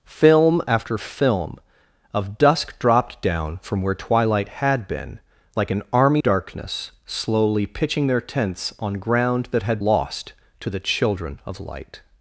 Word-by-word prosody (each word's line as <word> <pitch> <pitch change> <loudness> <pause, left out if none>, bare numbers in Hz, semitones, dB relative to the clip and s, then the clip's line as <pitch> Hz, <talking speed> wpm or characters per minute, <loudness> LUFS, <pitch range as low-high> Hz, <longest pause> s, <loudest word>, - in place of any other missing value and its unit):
Film 160 +2 +6
after 115 -1 0
film 100 - -1 0.5
of 105 0 -4
dusk 145 +3 +4
dropped 120 -1 +2
down 80 -1 -3
from 95 0 -4
where 95 0 -1
twilight 110 -3 +1
had 135 -2 -1
been, - - -8 0.4
like - - -1
an 100 +2 -2
army 140 +4 +5
darkness 95 - -2
slowly 105 -2 0
pitching 145 +7 -2
their 125 -2 +2
tents 105 -8 -4
on 105 -2 -4
ground 120 +4 0
that 120 - +1
had 110 +1 -2
lost 105 +1 -1 0.3
to - - -6
the - - -5
children - - -2
of - - -10
light. - - -13
115 Hz, 145 wpm, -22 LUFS, 100-130 Hz, 0.5 s, Film